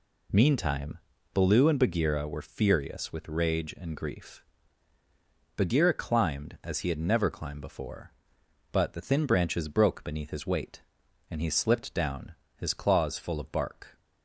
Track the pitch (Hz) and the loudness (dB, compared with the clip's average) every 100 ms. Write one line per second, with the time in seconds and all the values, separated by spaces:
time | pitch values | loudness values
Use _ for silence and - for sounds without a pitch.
0 | _ _ _ 98 151 143 73 69 73 - | _ _ _ 4 4 4 0 -2 -4 -10
1 | _ _ _ - 92 110 151 143 120 85 | _ _ _ 2 6 6 6 4 0 2
2 | 78 73 73 76 - - 104 85 69 - | 0 0 -2 -6 -10 0 4 4 0 -10
3 | - 80 - 78 82 80 80 - 87 76 | -8 -8 -4 0 0 0 -4 -10 -8 -6
4 | 78 - - - _ _ _ _ _ _ | -6 -8 -16 -20 _ _ _ _ _ _
5 | _ _ _ _ _ - 92 123 175 - | _ _ _ _ _ -4 0 4 2 0
6 | - 117 92 71 76 - 85 82 87 78 | 0 2 2 -2 -10 -12 -8 -4 -2 -2
7 | 82 113 95 - 73 73 71 - 64 - | 0 2 0 -2 -10 -8 -12 -10 -10 -10
8 | - _ _ _ _ _ _ 98 87 85 | -16 _ _ _ _ _ _ 0 0 -4
9 | - 143 147 98 87 87 76 107 104 - | -2 0 2 2 2 -2 -2 4 2 2
10 | - 78 76 76 - 87 - - _ _ | -8 -6 -6 -6 -2 -2 -2 -14 _ _
11 | _ _ _ 80 80 - - 117 - - | _ _ _ -4 -2 -2 0 0 0 -4
12 | 76 67 - - _ _ 82 - - 92 | -4 -4 -12 -18 _ _ -6 -2 2 2
13 | 76 - - 78 71 80 69 - - _ | 2 -4 -6 -6 -4 -4 -4 -8 -20 _
14 | _ _ | _ _